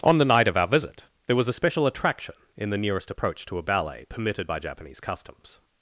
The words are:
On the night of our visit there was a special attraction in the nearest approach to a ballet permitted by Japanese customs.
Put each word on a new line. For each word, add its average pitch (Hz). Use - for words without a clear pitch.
On 165
the 147
night 117
of 92
our 90
visit 104
there 127
was 120
a 123
special 165
attraction -
in 104
the 101
nearest 101
approach -
to 90
a 85
ballet 80
permitted 104
by 82
Japanese 76
customs. -